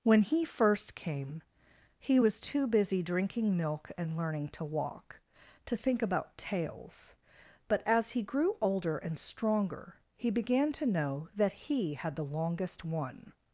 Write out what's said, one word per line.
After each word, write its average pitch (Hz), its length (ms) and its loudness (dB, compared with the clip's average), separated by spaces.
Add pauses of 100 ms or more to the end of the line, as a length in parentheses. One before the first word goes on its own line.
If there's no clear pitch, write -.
When 220 200 8
he 330 220 2
first - 500 2
came, 147 460 -8 (580)
he 262 200 4
was 220 220 4
too 277 280 -2
busy 196 360 2
drinking 190 540 0
milk 151 400 -4
and 160 180 -4
learning 156 340 -2
to - 140 -8
walk, 147 560 -6 (460)
to 240 100 -2
think 254 260 0
about 180 360 -2
tails, - 760 -6 (520)
but - 180 2
as 226 260 2
he 240 100 0
grew 302 400 0
older 190 360 2
and 165 220 -6
stronger 208 760 -2 (200)
he 233 140 -2
began 247 440 2
to 311 120 -4
know 151 500 0
that 202 180 2
he 208 400 -2
had 147 220 -4
the 156 80 -4
longest 165 600 -4
one. 160 500 -6 (200)